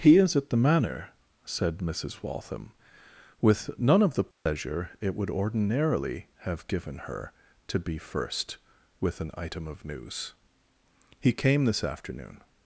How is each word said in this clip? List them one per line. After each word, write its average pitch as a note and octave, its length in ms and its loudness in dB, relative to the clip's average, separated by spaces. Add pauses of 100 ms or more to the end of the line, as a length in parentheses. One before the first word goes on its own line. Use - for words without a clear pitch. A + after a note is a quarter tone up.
'He D#3 160 10
is F#3+ 180 4
at C#3+ 140 0
the A#2+ 80 2
Manor,' A#2+ 540 2 (340)
said E2+ 340 -2
Missus E2 440 -6
Waltham, - 500 -10 (680)
with - 380 4
none C#3 240 6
of F3 140 2
the G2 80 2
pleasure D#2 640 -4 (100)
it F#2+ 140 -2
would G2+ 160 -2
ordinarily G#2 960 -2 (120)
have F2 260 -6
given E2+ 400 -6
her G#1 280 -10 (340)
to - 100 -4
be E2 220 -4
first - 580 -6 (420)
with F2+ 220 -2
an D#2+ 140 -6
item E2 320 -8
of D2+ 180 -12
news. C2 480 -10 (840)
'He B2 140 2
came C#3 320 2
this A2 180 0
afternoon. C2 580 -10 (240)